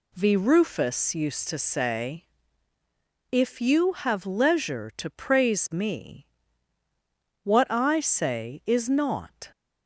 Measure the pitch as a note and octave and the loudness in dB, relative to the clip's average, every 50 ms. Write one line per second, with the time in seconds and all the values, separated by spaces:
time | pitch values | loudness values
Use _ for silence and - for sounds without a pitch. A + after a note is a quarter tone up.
0 | _ _ _ F3+ F#3+ G#3 G#3 F#3+ F#3 A#3 D#4 E4+ E4 - - - C#3 B2 B2+ - | _ _ _ 0 2 4 4 4 4 6 6 6 4 4 0 -2 -2 0 0 -4
1 | - - - D#3+ D3+ D3 - - - - E3+ C#3+ - - - D3 B2+ A#2+ A2+ A2+ | -6 -4 -2 -2 -2 -2 -4 -6 -8 -6 -6 -6 -6 -6 -2 -2 -2 -2 -2 -2
2 | A#2 B2+ D#3 E3+ _ _ _ _ _ _ _ _ _ _ _ _ _ _ _ _ | -4 -6 -8 -12 _ _ _ _ _ _ _ _ _ _ _ _ _ _ _ _
3 | _ _ _ _ _ _ - B3 C4 - - - A#3 B3 C#4 D#4+ F4 F#4+ F4 - | _ _ _ _ _ _ 0 0 0 0 -2 -4 0 2 4 4 4 2 -2 -2
4 | - - G#3+ F#3+ F#3 G3 F#3 G#3 B3+ D4+ F4 D#4+ - - C#3 A#2 G#2+ A2 _ - | -2 -2 -2 -2 -4 -6 0 2 4 4 4 2 0 -4 -6 -6 -8 -10 _ -10
5 | - D#3 _ - - - C4+ C4+ C4 A#3+ G#3+ F#3 - - D#3+ E3+ G#3 A3 F3 A2 | -10 -10 _ -12 -2 2 2 4 4 2 2 0 -4 -6 -4 -4 -4 -4 -4 -8
6 | - - - B2+ _ _ _ _ _ _ _ _ _ _ _ _ _ _ _ _ | -10 -16 -20 -20 _ _ _ _ _ _ _ _ _ _ _ _ _ _ _ _
7 | _ _ _ _ _ _ _ _ _ G3 G#3 A#3 C4 - A3 A#3 B3+ C#4+ D#4 D#4+ | _ _ _ _ _ _ _ _ _ 4 4 4 4 4 0 0 2 0 0 0
8 | C#4+ - - - E3+ C#3 B2 A2+ A2 A#2 C3 F3+ _ - A#3 B3 A3+ A#3 C4+ C#4+ | -2 -4 -2 -2 -2 -2 -2 -4 -6 -10 -12 -10 _ 0 0 0 0 0 0 0
9 | D4 C#4 F3 G2 F2+ - _ _ - - _ _ _ _ _ _ _ | 0 0 -2 -4 -6 -12 _ _ -20 -20 _ _ _ _ _ _ _